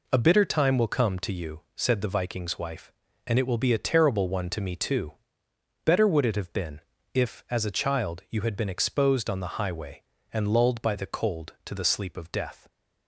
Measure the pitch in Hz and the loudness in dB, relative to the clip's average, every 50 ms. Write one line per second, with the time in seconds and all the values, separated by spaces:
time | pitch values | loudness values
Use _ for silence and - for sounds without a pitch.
0 | _ _ - 123 113 156 180 208 202 - - 156 143 135 135 123 117 110 - - | _ _ 0 4 4 6 6 6 4 2 2 2 2 4 4 2 2 0 2 2
1 | 123 101 95 90 - - 95 87 85 78 78 78 _ _ _ - - - 117 101 | 2 2 0 -2 -4 -4 -4 -4 -4 -6 -8 -10 _ _ _ -4 0 0 0 0
2 | 101 98 95 98 92 90 - 92 90 85 - - 85 82 82 - - - _ _ | 0 -2 0 -2 -2 -2 -6 -8 -6 -6 -6 -6 -6 -8 -8 -10 -14 -20 _ _
3 | _ _ _ _ _ - 117 123 127 127 120 113 123 123 117 107 - - - 165 | _ _ _ _ _ 0 0 0 2 0 0 0 2 2 2 0 0 2 4 4
4 | 160 147 117 104 95 90 92 92 90 87 - 107 101 92 90 - - - 139 120 | 4 4 4 2 0 0 0 -2 -2 -2 -4 -4 -4 -4 -4 -6 -4 -2 -2 -2
5 | 87 76 - _ _ _ _ _ _ _ _ _ _ _ _ _ _ 156 170 196 | -2 -4 -10 _ _ _ _ _ _ _ _ _ _ _ _ _ _ 2 4 4
6 | 220 208 165 147 127 117 104 107 92 - _ 104 87 78 73 73 _ _ _ _ | 4 4 4 4 2 2 0 0 -4 -2 _ -4 -4 -4 -8 -14 _ _ _ _
7 | _ _ _ 131 127 120 - - _ _ 123 117 104 107 - - - 139 139 131 | _ _ _ 0 0 0 -2 -16 _ _ -4 -2 -2 -2 -4 -2 -2 0 0 0
8 | 107 87 85 85 _ _ - 107 95 117 104 98 107 98 90 - - - _ 143 | -2 -2 -4 -8 _ _ -4 -2 -2 -2 -2 -2 -4 -4 -2 -4 -4 -2 _ 2
9 | 139 139 135 123 - - 98 95 92 85 - - 107 95 87 80 76 71 69 - | 2 4 2 2 0 -2 -4 -4 -4 -6 -4 -2 -2 -2 -2 -6 -8 -10 -12 -18
10 | _ _ _ _ _ _ - 113 104 101 107 117 120 123 123 - - 113 104 101 | _ _ _ _ _ _ -4 -2 0 2 4 4 4 2 2 0 -2 -2 -2 -2
11 | 101 - - - - 107 87 80 78 - - _ _ - 101 92 90 - - - | -6 -8 -4 -2 -2 -2 -2 -4 -10 -12 -16 _ _ -8 -6 -4 -2 -2 -2 -2
12 | 101 90 _ 92 82 - - 104 82 73 - - _ _ _ _ _ _ _ _ | -4 -6 _ -10 -10 -4 -4 -4 -4 -4 -10 -18 _ _ _ _ _ _ _ _
13 | _ | _